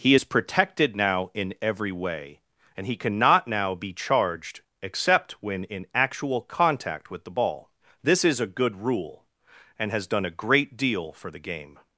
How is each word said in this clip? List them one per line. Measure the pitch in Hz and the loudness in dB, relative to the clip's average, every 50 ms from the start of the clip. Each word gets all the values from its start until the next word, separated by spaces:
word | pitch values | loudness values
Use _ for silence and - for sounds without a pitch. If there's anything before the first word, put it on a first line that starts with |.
He | - 131 139 | 8 8 6
is | 131 - | 6 6
protected | _ - 127 - - - 185 196 - _ - 151 135 101 | _ 0 0 0 4 2 2 2 2 _ 0 0 2 2
now | 101 101 98 95 92 92 92 _ | 2 2 2 2 2 -2 -4 _
in | 107 98 95 - _ | -6 -6 -6 -6 _
every | 107 110 104 92 107 98 | -2 -2 -2 -2 -4 -4
way, | 92 87 90 90 82 76 71 71 73 _ _ _ _ _ _ _ _ | -4 -4 -4 -6 -6 -6 -10 -14 -18 _ _ _ _ _ _ _ _
and | - 95 | -10 -6
he | 120 120 | -6 -6
cannot | - - 117 101 107 120 135 170 180 - 117 | -4 -2 -4 0 2 4 6 6 4 2 -2
now | 110 104 101 95 95 | -2 -2 0 -2 -2
be | 87 101 98 90 | -4 -8 -10 -10
charged | - - - 139 123 104 90 85 82 - - - - _ _ _ _ | -10 -2 2 2 2 4 2 -2 -6 -10 -16 -16 -16 _ _ _ _
except | - 95 - - - 180 185 175 - - - _ | -12 -10 -8 -2 2 4 4 4 2 -4 -18 _
when | - 104 98 92 92 | -6 -4 -4 -4 -6
in | - 104 92 92 _ - | -8 -8 -10 -10 _ 0
actual | 120 135 131 - - 147 139 131 120 | 0 0 0 -2 -8 -4 -4 -4 -4
contact | - _ - - 175 165 147 127 - 90 80 76 _ - | -4 _ 0 2 2 2 2 -2 -6 -8 -8 -8 _ -12
with | 92 85 _ | -14 -12 _
the | 90 | -8
ball. | 87 120 120 92 76 69 - _ _ _ _ _ _ _ | -2 -2 -2 -2 -2 -6 -14 _ _ _ _ _ _ _
This | - 139 180 170 - | 2 2 2 4 4
is | 170 139 117 | 2 2 2
a | 120 | -2
good | 98 92 - 127 120 101 92 | -4 0 0 0 0 0 -2
rule, | 104 127 127 101 85 73 - _ _ _ _ _ _ _ _ - - _ _ | -2 -2 -2 -2 -4 -8 -12 _ _ _ _ _ _ _ _ -20 -20 _ _
and | - 110 104 | -6 -4 -2
has | 107 107 95 | -2 -4 -2
done | - 110 104 95 | 0 -2 -2 -2
a | 87 | -2
great | 82 - - 110 135 143 143 139 123 | -6 -6 0 2 2 2 2 -2 -4
deal | 110 135 131 110 92 82 80 | -2 -2 0 0 -2 -4 -8
for | - - - 92 | -12 -12 -14 -14
the | 76 80 | -14 -12
game. | 76 92 87 78 73 73 73 - _ _ _ | -10 -10 -10 -10 -10 -16 -20 -20 _ _ _